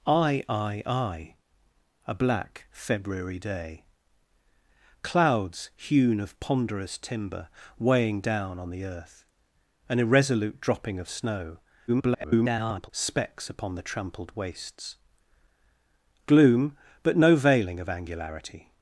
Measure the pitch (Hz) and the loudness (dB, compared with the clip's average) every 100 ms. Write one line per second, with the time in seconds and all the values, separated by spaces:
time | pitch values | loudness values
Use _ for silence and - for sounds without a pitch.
0 | - 160 156 139 - 107 107 104 - 127 | 4 4 4 0 -2 -4 -2 -6 -4 -2
1 | 113 82 80 _ _ _ _ _ _ _ | -2 -6 -12 _ _ _ _ _ _ _
2 | - 101 127 113 - - _ - - 107 | -10 -2 0 0 -4 -16 _ -18 -4 -4
3 | 98 95 92 90 107 95 82 80 _ _ | -2 -6 -6 -8 -6 -8 -8 -14 _ _
4 | _ _ _ _ _ _ _ _ _ _ | _ _ _ _ _ _ _ _ _ _
5 | - 175 165 117 92 - - _ - 147 | -2 2 4 2 -2 -10 -16 _ 0 2
6 | 123 107 101 - - 135 113 104 95 - | 4 2 -2 -10 -2 -2 -2 -6 -8 -12
7 | - 113 101 92 85 - - - 117 127 | -10 -8 -8 -10 -14 -20 -20 -2 2 4
8 | 113 101 113 107 95 90 90 90 95 87 | 2 -2 -2 -4 -4 -8 -10 -8 -10 -10
9 | 80 - _ _ _ _ _ _ - 120 | -14 -20 _ _ _ _ _ _ -4 0
10 | 113 135 139 117 107 - - 113 110 92 | 4 4 4 0 -2 -4 -2 -2 -4 -10
11 | 87 - 117 101 82 82 _ _ - 123 | -10 -8 -6 -6 -8 -14 _ _ -2 0
12 | 120 120 - 113 120 117 113 98 - - | 2 -2 2 2 4 0 -2 -6 -10 -8
13 | - - 117 - - - 101 90 - - | -4 -4 -4 -8 -14 -8 -8 -8 -8 -8
14 | 95 - 90 110 92 - - - - - | -8 -10 -12 -8 -8 -10 -16 -16 -18 -18
15 | _ _ _ _ _ _ _ _ _ _ | _ _ _ _ _ _ _ _ _ _
16 | _ _ - 147 139 120 147 - - _ | _ _ 4 8 8 8 2 -6 -20 _
17 | 160 165 160 160 139 131 92 87 90 87 | 2 6 6 8 6 4 2 -4 -6 -6
18 | 85 82 80 78 - - _ _ | -6 -8 -8 -10 -14 -20 _ _